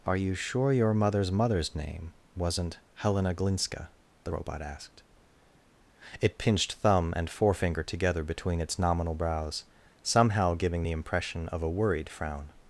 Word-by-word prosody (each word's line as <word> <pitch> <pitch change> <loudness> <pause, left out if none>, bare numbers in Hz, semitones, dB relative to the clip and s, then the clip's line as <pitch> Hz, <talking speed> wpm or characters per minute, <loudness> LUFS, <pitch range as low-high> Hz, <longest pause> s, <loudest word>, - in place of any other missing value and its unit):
"Are 95 - +1
you 95 0 -1
sure 125 +8 +1
your 110 -4 +4
mother's 105 -3 +2
mother's 95 -6 +1
name 80 +2 -9 0.2
wasn't 85 -1 -2 0.2
Helena 95 -3 +1
Glinska?" 95 0 -1 0.3
the - - -7
robot - - -6
asked. - - -12 1.2
It - - +2
pinched - - +2
thumb 90 -5 +3
and 85 -1 -3
forefinger 90 -6 +2
together 85 0 0
between 85 +2 -3
its 80 - -3
nominal 85 -3 +1
brows, 80 -2 -3 0.4
somehow 105 -7 +5
giving 85 -1 -1
the 85 - -2
impression 80 +1 -3
of 85 -1 -5
a 80 - -1
worried 95 -3 0
frown. 75 -1 -8
85 Hz, 145 wpm, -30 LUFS, 80-95 Hz, 1.2 s, somehow